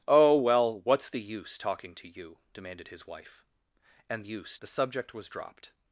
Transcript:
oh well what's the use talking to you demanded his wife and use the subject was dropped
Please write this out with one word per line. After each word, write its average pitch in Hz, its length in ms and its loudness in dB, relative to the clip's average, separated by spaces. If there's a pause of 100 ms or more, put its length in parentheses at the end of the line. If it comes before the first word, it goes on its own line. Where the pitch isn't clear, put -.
oh 147 280 8
well 120 460 4
what's 123 280 2
the 123 120 -6
use 104 380 -10
talking 95 360 -6
to - 120 -16
you 85 320 -16 (140)
demanded 90 340 -14
his - 180 -16
wife - 400 -16 (640)
and 110 160 -6
use 104 400 -10
the 107 60 -14
subject 131 480 -4
was 107 160 -12
dropped - 420 -12 (200)